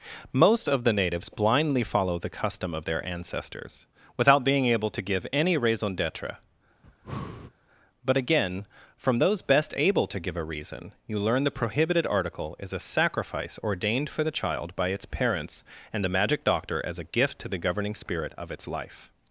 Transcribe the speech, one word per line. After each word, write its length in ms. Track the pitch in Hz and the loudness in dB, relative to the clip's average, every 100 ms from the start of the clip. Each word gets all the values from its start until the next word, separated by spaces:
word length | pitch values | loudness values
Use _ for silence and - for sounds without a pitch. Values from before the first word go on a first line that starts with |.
| - - - | -16 -16 -2
Most 340 | 131 180 233 - | 6 6 6 2
of 160 | 135 | 2
the 100 | 117 | 4
natives 360 | 104 90 85 - | 4 2 0 -6
blindly 540 | - 107 127 156 131 | 0 4 4 2 0
follow 340 | 117 107 92 87 | 0 0 0 -2
the 120 | 90 | -4
custom 440 | - 104 - 90 | -4 -4 -2 -4
of 120 | 78 | -4
their 200 | 78 80 | -2 -4
ancestors 800 | - 87 - 73 - - - - - _ - - | -4 -8 -6 -8 -6 -12 -12 -14 -18 _ -14 2
without 260 | 123 139 | 6 6
being 220 | 131 139 | 4 2
able 240 | 123 113 110 | 4 2 0
to 120 | - | -4
give 240 | 95 92 - | -2 -2 0
any 260 | 139 175 165 | 0 2 2
raison 380 | 117 113 104 | 2 2 -2
d'etre, 420 | 92 82 - - - _ _ _ _ - _ - - - - - _ _ _ _ _ | 0 -2 -2 -8 -10 _ _ _ _ -20 _ -10 -10 -8 -12 -18 _ _ _ _ _
but 120 | 131 131 | 0 0
again, 500 | 123 156 95 92 104 - - _ | 4 2 2 -2 -8 -18 -20 _
from 220 | - 120 | 2 4
those 240 | 170 208 | 4 2
best 320 | - 135 151 - | 4 4 4 0
able 300 | 165 190 98 | 2 2 0
to 140 | 98 | -2
give 160 | 87 85 | -4 -4
a 80 | |
reason, 500 | 80 76 73 - - - - | -4 -6 -8 -10 -12 -14 -6
you 120 | 104 | 0
learn 240 | 104 127 | 2 2
the 80 | 143 | 2
prohibited 560 | - 113 143 160 170 - | 0 0 2 2 2 2
article 480 | 101 85 - 78 - | 0 0 -4 -6 -6
is 140 | - | -6
a 60 | 90 | -4
sacrifice 800 | - - 165 - - - 101 - | -2 0 0 0 -4 -4 -6 -4
ordained 460 | 110 92 107 120 147 | -2 0 0 0 -2
for 140 | - | -2
the 80 | 156 | -2
child 440 | - 87 69 62 - | -2 -2 -2 -4 -2
by 120 | 92 | -2
its 160 | 98 | -2
parents 600 | - - 123 90 76 - - - - | -6 -2 0 0 -4 -10 -14 -20 -8
and 120 | 107 | -2
the 40 | 95 | 0
magic 360 | 92 107 147 | 2 2 2
doctor 400 | - 87 - 80 - | 2 0 0 -4 -4
as 120 | 85 | -6
a 60 | |
gift 340 | 82 113 139 - | -4 0 0 0
to 80 | 104 | -6
the 100 | 90 | -2
governing 360 | 90 92 101 | 0 0 -2
spirit 380 | 104 - 82 76 - | -4 -4 -4 -4 -6
of 120 | 85 | -8
its 160 | 78 - | -8 -6
life. 440 | 78 - - - _ _ | -6 -8 -14 -20 _ _